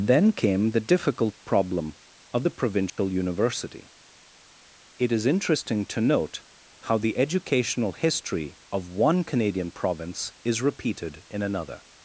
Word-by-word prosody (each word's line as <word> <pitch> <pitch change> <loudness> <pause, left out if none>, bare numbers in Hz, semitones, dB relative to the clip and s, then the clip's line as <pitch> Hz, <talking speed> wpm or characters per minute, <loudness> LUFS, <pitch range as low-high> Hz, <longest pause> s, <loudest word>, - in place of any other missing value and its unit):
Then 130 - +7
came 105 - +2
the 115 - +3
difficult 120 - +2
problem 90 -5 0 0.4
of 120 +6 +2
the 175 - +2
provincial 100 -4 -1
university. 90 -1 -2 1.1
It 125 -1 +2
is 115 -1 +1
interesting 145 - +2
to - - -3
note - - +2 0.4
how 115 - +1
the 110 0 -1
educational 125 - +1
history 80 - -1 0.2
of 90 -2 -3
one 155 - +3
Canadian 100 - -1
province 85 0 -4
is 115 0 +1
repeated 85 - -3
in 105 -1 -5
another. 100 -1 -5
110 Hz, 130 wpm, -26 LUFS, 95-125 Hz, 1.1 s, Then